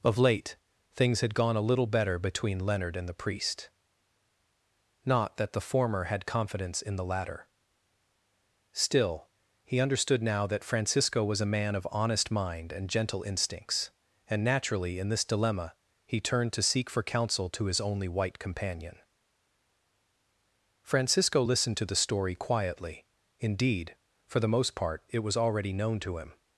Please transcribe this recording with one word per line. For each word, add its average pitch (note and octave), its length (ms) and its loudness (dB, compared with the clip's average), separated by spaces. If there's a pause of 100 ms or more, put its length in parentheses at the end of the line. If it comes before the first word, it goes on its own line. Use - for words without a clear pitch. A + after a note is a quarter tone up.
Of A2 140 4
late, B2 380 4 (360)
things B2 300 4
had A2 140 0
gone A#2 200 4
a G#2+ 120 2
little B2+ 180 4
better G#2+ 320 2
between F#2+ 480 -2
Leonard F#2 320 0
and F2+ 100 -4
the F2+ 60 -6
priest. - 560 -4 (1400)
Not B2 320 2
that G#2+ 160 -2
the G#2 80 -2
former A2+ 440 0
had G2 200 -2
confidence G2 560 -4
in G2+ 140 -4
the F#2 100 -4
latter. F#2 420 -6 (1300)
Still, G2 540 2 (360)
he B2+ 160 -2
understood C3 440 2
now G#2 240 2
that G2+ 160 -2
Francisco A2+ 600 0
was G#2 180 0
a G#2 100 2
man G#2 240 0
of F#2+ 160 -2
honest A2 400 0
mind E2+ 400 -2
and F#2+ 180 -6
gentle G#2+ 340 0
instincts, - 680 -4 (360)
and G#2+ 160 0
naturally G#2 540 0
in F#2+ 120 -2
this A2 160 0
dilemma G#2 500 -2 (300)
he - 140 -2
turned A#2+ 340 0
to G#2+ 100 -2
seek - 260 0
for A#2 140 0
counsel A2+ 460 0
to - 160 -4
his F#2+ 140 0
only G2+ 280 -2
white F#2 320 -2
companion. F2 580 -6 (1800)
Francisco C3+ 640 2
listened A#2+ 360 2
to A2 80 -2
the F#2+ 100 -4
story F#2+ 400 0
quietly; F2+ 680 -4 (340)
indeed, G#2+ 560 0 (300)
for - 140 -2
the A2 100 2
most A#2+ 260 2
part D#2+ 340 -4
it A#2 100 -2
was G#2+ 180 -2
already G#2+ 360 0
known G#2+ 260 0
to F2+ 200 -6
him. C#2 140 -12 (240)